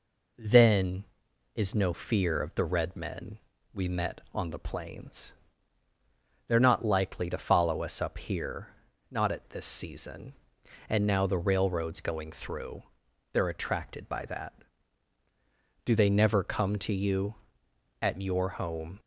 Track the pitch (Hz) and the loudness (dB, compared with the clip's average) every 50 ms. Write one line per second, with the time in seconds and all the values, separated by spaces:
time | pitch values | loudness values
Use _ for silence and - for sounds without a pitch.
0 | _ _ _ _ _ _ _ - 110 104 107 120 117 113 107 98 95 90 92 95 | _ _ _ _ _ _ _ -10 -2 6 8 8 10 8 6 4 2 0 -2 -6
1 | 101 - _ _ _ _ _ _ _ _ _ - 104 - 127 110 98 90 85 - | -8 -12 _ _ _ _ _ _ _ _ _ -2 -2 0 2 2 2 2 0 -4
2 | - - 117 101 92 85 80 73 71 85 - - 90 80 90 85 82 82 - 85 | -2 0 2 2 2 2 0 -2 -2 -2 -2 -2 0 2 2 0 0 -2 -4 -8
3 | 82 76 - - - - 104 - _ _ _ _ _ _ - 98 92 90 90 87 | -8 -8 -8 -8 -10 -12 -12 -14 _ _ _ _ _ _ -6 -4 -2 -2 0 -2
4 | 87 - - - - - - - 92 82 82 - - - - 90 82 87 92 50 | -2 -4 -4 -8 -18 -8 -6 -4 -4 -4 -6 -8 -6 -6 -6 -6 -6 -8 -12 -12
5 | - - - - - - - _ _ _ _ _ _ _ _ _ _ _ _ _ | -14 -10 -10 -10 -10 -10 -16 _ _ _ _ _ _ _ _ _ _ _ _ _
6 | _ _ _ _ _ _ _ _ _ - 117 117 127 131 113 - - 107 101 95 | _ _ _ _ _ _ _ _ _ 0 2 4 6 6 4 4 2 2 2 2
7 | 98 - - - 90 87 90 87 - - 98 87 87 85 80 78 82 82 - - | 2 0 -2 -6 -4 -4 -4 -6 2 4 4 4 4 2 0 -2 -2 -2 -2 -2
8 | 85 82 - - - - 98 85 78 67 64 78 107 - - _ _ _ _ _ | -2 -4 -6 -10 -6 -4 -4 -4 -4 -6 -8 -10 -12 -14 -20 _ _ _ _ _
9 | _ _ 131 117 107 98 85 76 _ - - 92 - - - - - 82 69 - | _ _ -4 -2 -2 -2 -2 -6 _ -12 -8 -2 0 2 2 0 0 -2 -4 -6
10 | - 67 65 85 - 127 139 _ _ _ _ _ _ - - - - - 120 107 | -6 -6 -8 -12 -14 -16 -16 _ _ _ _ _ _ -20 -20 -20 -6 -2 0 2
11 | 104 104 101 95 98 95 98 87 87 101 95 95 95 95 87 85 82 82 82 - | 4 4 4 2 2 2 0 0 2 2 2 4 2 2 0 -2 -2 -2 -6 -4
12 | - - 82 80 78 80 76 - - - 82 76 65 64 65 90 - _ _ _ | -4 -4 -4 -4 -6 -8 -12 -12 -10 -8 -8 -8 -8 -10 -10 -12 -14 _ _ _
13 | _ _ _ _ _ _ - 120 95 87 85 - - - 95 85 - - - 87 | _ _ _ _ _ _ 0 0 0 0 -2 -4 -2 -2 -2 -2 -4 -8 -12 -14
14 | 87 _ - 57 - - - - 80 - _ - - _ _ _ _ _ _ _ | -8 _ -8 -8 -6 -8 -8 -8 -8 -10 _ -20 -20 _ _ _ _ _ _ _
15 | _ _ _ _ _ _ _ _ _ _ _ _ _ _ _ _ _ - 113 101 | _ _ _ _ _ _ _ _ _ _ _ _ _ _ _ _ _ 2 4 4
16 | 104 101 101 101 107 104 110 101 90 - - - 101 98 104 101 - - 104 95 | 4 4 6 4 4 4 4 0 0 0 -2 -2 0 0 0 -2 -2 -2 -2 0
17 | 101 101 95 95 98 104 107 - _ _ _ _ _ _ _ _ _ _ _ _ | 0 0 0 0 -2 -4 -6 -12 _ _ _ _ _ _ _ _ _ _ _ _
18 | - 98 - 92 98 92 90 92 92 92 - - 95 85 82 80 80 82 92 104 | -4 -2 -2 -2 -4 -2 0 0 -2 -2 -4 -6 -6 -6 -6 -6 -8 -10 -12 -14
19 | _ | _